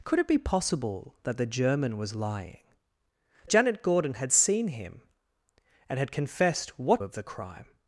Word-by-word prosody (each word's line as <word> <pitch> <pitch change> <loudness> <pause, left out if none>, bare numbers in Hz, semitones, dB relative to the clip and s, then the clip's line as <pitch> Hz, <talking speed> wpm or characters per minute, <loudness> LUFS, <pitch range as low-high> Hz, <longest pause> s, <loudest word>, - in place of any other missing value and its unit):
Could 320 - 0
it 350 - +2
be 315 - +4
possible 160 - -3
that 125 -3 -5
the 125 - -1
German 130 +1 0
was 105 +1 -7
lying; 105 -4 -7 0.9
Janet 225 +1 +4
Gordon 175 - +1
had 130 0 -4
seen 210 +7 +6
him, 105 - -12 0.8
and 135 0 -4
had 140 - -2
confessed 150 +2 -1
what 125 -5 +2
of 100 -2 -9
the - - -9
crime? - - -13
135 Hz, 160 wpm, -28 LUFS, 110-185 Hz, 0.9 s, seen